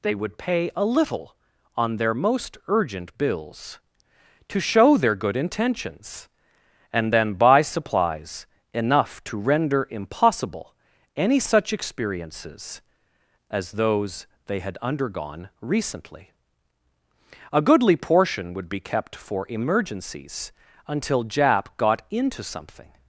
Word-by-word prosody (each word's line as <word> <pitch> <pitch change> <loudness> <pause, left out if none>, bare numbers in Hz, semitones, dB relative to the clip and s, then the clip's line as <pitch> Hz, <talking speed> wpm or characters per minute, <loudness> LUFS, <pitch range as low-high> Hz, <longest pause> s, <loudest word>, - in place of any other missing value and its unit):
They 105 - 0
would 105 0 -6
pay 175 -1 -1
a 200 - +1
little 295 +8 0 0.4
on 115 -1 -1
their 115 0 +1
most 215 - -1
urgent 130 - -1
bills, 75 -1 -5 0.7
to 200 - -1
show 230 +9 +7
their 110 - +2
good 100 +3 -2
intentions, 215 - -4 0.6
and 115 0 0
then 110 -2 +3
buy 130 +9 +8
supplies 85 - -3 0.3
enough 120 +5 +1
to 110 - -7
render 140 +3 +1
impossible 115 - 0 0.4
any 275 - +3
such 220 -4 +3
experiences 95 - -7 0.7
as 95 -4 -5
those 105 -3 -1 0.2
they 100 -1 -3
had 95 0 -9
undergone 100 - -5
recently. 215 +4 -4 1.2
A - - +4
goodly 245 - +7
portion 160 - +2
would 95 -3 -9
be 100 0 -5
kept - - -5
for 95 -2 -7
emergencies 110 - -4 0.4
until 140 -4 -1
Jap 110 -3 +2
got 110 +1 +2
into 250 +5 -2
something. - - -12
115 Hz, 115 wpm, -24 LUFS, -, 1.2 s, buy